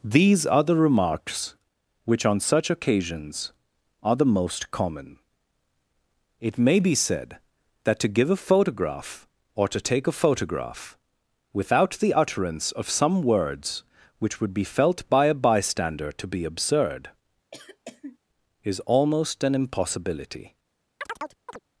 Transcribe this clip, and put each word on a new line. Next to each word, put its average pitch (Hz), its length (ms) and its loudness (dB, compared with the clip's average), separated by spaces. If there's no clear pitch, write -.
These 165 440 4
are 127 160 4
the 165 140 2
remarks 107 760 0
which 117 200 0
on 104 140 2
such - 320 0
occasions 82 800 -4
are 113 140 0
the 139 100 2
most 95 460 0
common. 76 460 -6
It 113 180 -4
may 131 220 6
be 175 160 2
said 69 420 -2
that 110 160 2
to - 80 0
give 117 240 2
a 196 40 4
photograph 120 920 0
or 101 140 2
to - 120 -4
take 131 280 0
a 165 100 -2
photograph 78 800 -2
without 123 460 2
the 214 160 0
utterance 90 560 -2
of - 180 -8
some 175 320 2
words 85 600 -2
which - 240 -4
would 98 140 -4
be 101 80 0
felt 156 440 0
by 139 200 4
a 156 80 2
bystander 95 760 0
to - 120 -12
be 90 200 -6
absurd, 82 640 -2
is 98 180 -4
almost 147 640 0
an 135 100 2
impossibility. 90 1040 -6